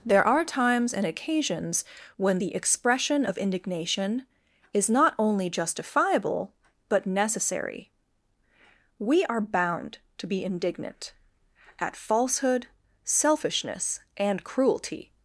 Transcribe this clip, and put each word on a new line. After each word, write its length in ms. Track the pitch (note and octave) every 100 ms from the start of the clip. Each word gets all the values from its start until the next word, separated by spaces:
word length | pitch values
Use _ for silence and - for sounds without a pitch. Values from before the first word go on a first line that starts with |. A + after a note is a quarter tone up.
There 240 | A3+ G3 -
are 160 | C#4+
times 500 | E4 - A#3+ A#3+ A#3+
and 120 | G3
occasions 800 | F#3 D#3+ - D#4 - E3 E3 E3 - - -
when 240 | - G3 F#3
the 160 | F3+
expression 720 | - - - A#3+ B3+ - D4
of 140 | G#3+ F#3
indignation 880 | G3 F#3 F#3 F3 E3+ - G3 A#3+ C4 _ _ _ _
is 160 | G#3 G3
not 240 | A#3+ D#4+ -
only 300 | G#3+ G#3 F3+
justifiable 1040 | E3+ E3 - - C#4+ F#4 D#4 - - G3 _ _ _ _
but 160 | G3+ F#3+
necessary. 880 | F#3+ G#3+ G#3 - F#3 - - - _ _ _ _ _ _ _ _ _ _ _
We 240 | G#3 E4 -
are 160 | A#3
bound 580 | G#3+ F#3+ F3 E3+ - - _ -
to 100 | F3
be 160 | F#3+
indignant 680 | F#3 F3+ F3+ E3+ - - - _ _ _ _ _ - -
at 160 | F3 -
falsehood, 720 | - A3 B3+ - C4 B3+ - _ _ _
selfishness, 1000 | - - D4 D#4 - - A#2+ F3+ - - _ -
and 260 | G3+ F#3
cruelty. 680 | - - C4 - - - - _